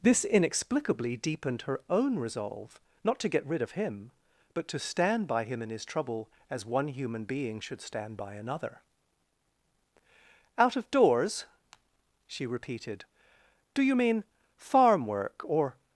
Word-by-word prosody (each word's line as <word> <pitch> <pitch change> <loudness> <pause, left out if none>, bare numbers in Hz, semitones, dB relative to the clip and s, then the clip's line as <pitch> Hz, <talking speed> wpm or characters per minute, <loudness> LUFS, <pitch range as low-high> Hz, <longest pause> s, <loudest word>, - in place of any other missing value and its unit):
This 245 +1 +7
inexplicably 170 - +2
deepened 135 -1 -3
her 135 -1 -3
own 235 +6 +3
resolve 105 - -7 0.2
not 230 +5 +1
to 215 - 0
get - - +1
rid 165 +4 -2
of - - -2
him, 115 - -5 0.4
but 170 -1 -4
to - - -4
stand 205 +4 +1
by 115 0 0
him 115 +1 -6
in 115 - -7
his 110 0 -7
trouble 115 -8 -4 0.2
as 125 -5 -6
one 135 +5 0
human 125 -6 -6
being 130 -3 -4
should - - -9
stand 110 0 -8
by 100 -1 -9
another," 125 +10 -7 1.8
Out 240 +2 +6
of 255 -4 -3
doors?" 275 - +5 0.8
she - - -6
repeated." - - -7 0.7
Do 275 - +2
you 270 0 +5
mean 230 -3 +3 0.3
farm 235 - +6
work 100 -1 -4
or 150 -5 +1
135 Hz, 145 wpm, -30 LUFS, -, 1.8 s, This